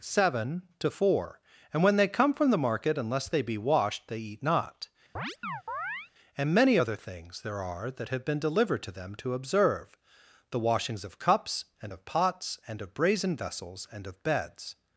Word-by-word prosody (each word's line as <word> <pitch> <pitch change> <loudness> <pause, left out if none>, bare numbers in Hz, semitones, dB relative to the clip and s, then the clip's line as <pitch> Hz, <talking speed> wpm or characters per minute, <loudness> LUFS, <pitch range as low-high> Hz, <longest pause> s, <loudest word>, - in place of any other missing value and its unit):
Seven 175 - +1 0.2
to 155 - +1
four. 195 +5 +1 0.3
And 155 +4 +2
when 205 +1 +7
they 200 -1 +7
come 280 +8 +4
from 290 -2 +4
the 195 - +3
market, 125 +7 +1
unless 135 +1 -2
they 160 -4 +1
be 115 -4 -4
washed, 115 -1 +1
they 110 -2 -6
eat 110 -1 -11
not: - - 0 1.5
and 145 +4 0
many 255 +1 +7
other 115 -3 +3
things 85 -2 -13
there 105 -2 -5
are 95 +7 -6
that 130 - -9
have 130 -1 -4
been 150 0 0
delivered 160 +10 +2
to - - -9
them 95 +2 -11
to 125 +1 -3
observe, 160 +10 +1 0.5
the - - -2
washings 115 -2 0
of - - -14
cups - - +2
and 105 -3 -11
of 95 0 -15
pots 185 +2 0
and 110 -1 -8
of 95 -4 -11
brazen 185 +2 +2
vessels 95 -7 -8
and 105 -2 -12
of 95 0 -14
beds. - - -3
130 Hz, 180 wpm, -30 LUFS, -, 1.5 s, when